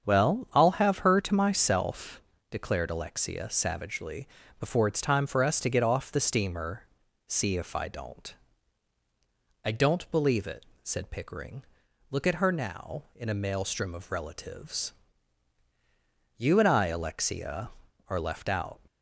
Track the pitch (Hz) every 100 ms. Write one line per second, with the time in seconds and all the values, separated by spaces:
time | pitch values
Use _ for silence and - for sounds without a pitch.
0 | - 98 110 226 - 143 165 - 208 190
1 | 185 190 - 196 202 196 - 92 92 -
2 | - - _ _ _ - - 92 82 82
3 | 80 - - 87 - - 90 82 95 -
4 | 80 80 139 - - - - 123 107 -
5 | - 139 139 135 135 - 127 120 113 127
6 | - 143 - 117 98 85 82 98 - _
7 | _ _ _ - 101 87 - 78 76 -
8 | 62 - - - _ _ _ _ _ _
9 | _ _ _ _ _ _ 110 110 139 175
10 | - 160 143 113 92 - - _ - -
11 | - - - - 71 135 - _ _ _
12 | _ 139 180 170 190 170 107 - - 151
13 | - - 113 104 98 98 95 - 98 85
14 | - 90 78 87 - 87 - - - _
15 | _ _ _ _ _ _ _ _ _ _
16 | _ _ _ _ 120 196 202 127 90 85
17 | 80 - - 90 85 78 113 - - _
18 | _ 92 80 78 - 92 - - _ _